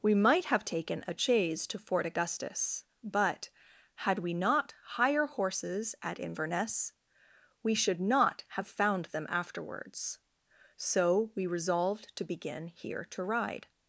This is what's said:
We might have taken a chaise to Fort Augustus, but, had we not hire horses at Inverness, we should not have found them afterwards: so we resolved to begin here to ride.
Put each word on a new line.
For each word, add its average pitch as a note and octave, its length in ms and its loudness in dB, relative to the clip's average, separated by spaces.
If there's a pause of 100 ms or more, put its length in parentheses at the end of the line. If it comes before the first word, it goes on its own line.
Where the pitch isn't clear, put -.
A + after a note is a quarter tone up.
We G#3+ 140 6
might A#3+ 300 6
have - 200 0
taken E3 420 -4
a E3+ 120 -6
chaise F#3 500 2
to G#3 120 -8
Fort - 260 -2
Augustus, - 800 -4 (180)
but, G3+ 460 0 (460)
had F#3+ 240 0
we E3+ 140 -2
not G#3+ 400 2 (220)
hire C#4+ 300 2
horses F#3+ 760 -2
at E3 180 -6
Inverness, E3 760 -2 (720)
we A3 100 2
should F#3 260 2
not A3 500 4
have - 180 -4
found G3 380 0
them D#3 240 -6
afterwards: - 920 -6 (580)
so F#3+ 580 2
we F#3+ 100 0
resolved F3 680 0
to - 80 -4
begin E3 440 -6
here - 380 -8
to - 180 -8
ride. G3+ 440 -4 (200)